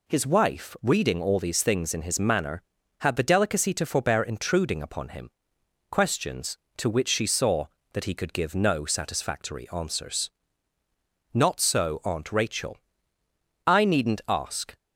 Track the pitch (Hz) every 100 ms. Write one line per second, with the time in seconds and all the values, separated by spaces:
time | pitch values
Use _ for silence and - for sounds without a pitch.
0 | _ 151 131 190 156 71 - - 113 196
1 | 151 85 87 98 87 82 - 98 82 85
2 | 85 90 104 110 73 82 _ _ _ _
3 | 143 123 120 180 208 202 - 120 120 139
4 | 120 113 113 110 - 180 170 80 73 -
5 | 69 - 60 _ _ _ _ _ _ -
6 | 196 - - 64 - - _ - 120 113
7 | - - 107 - 120 82 73 _ _ 101
8 | 98 87 90 - 80 92 104 80 76 -
9 | 76 - - 73 - 69 60 87 80 -
10 | - - - _ _ _ _ _ _ _
11 | _ _ _ 113 165 - - 113 82 76
12 | 101 82 76 107 113 - - - _ _
13 | _ _ _ _ _ _ - 190 208 151
14 | 113 107 - 90 67 - - - _